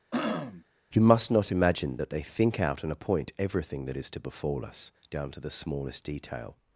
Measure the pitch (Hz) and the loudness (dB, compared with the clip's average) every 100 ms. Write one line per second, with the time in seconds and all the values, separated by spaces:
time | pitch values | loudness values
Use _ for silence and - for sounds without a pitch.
0 | _ 247 240 190 131 90 _ _ _ 110 | _ -2 0 -2 -4 -12 _ _ _ 6
1 | 113 117 - 113 98 92 90 87 73 64 | 8 8 6 0 2 4 4 4 -2 -4
2 | 71 78 - - 113 107 80 69 80 73 | -4 -4 -6 2 2 2 -2 0 -4 -6
3 | - 90 67 - 98 92 76 69 65 65 | 0 0 -2 -4 -2 -2 -4 -8 -6 -6
4 | 65 - 73 - 76 69 57 - - _ | -6 -8 -10 -6 -4 -4 -6 -10 -12 _
5 | _ 76 69 69 69 - 82 71 67 - | _ -6 -6 -8 -6 -4 -4 -4 -4 -6
6 | - 73 - 62 50 - _ | -8 -8 -8 -10 -10 -16 _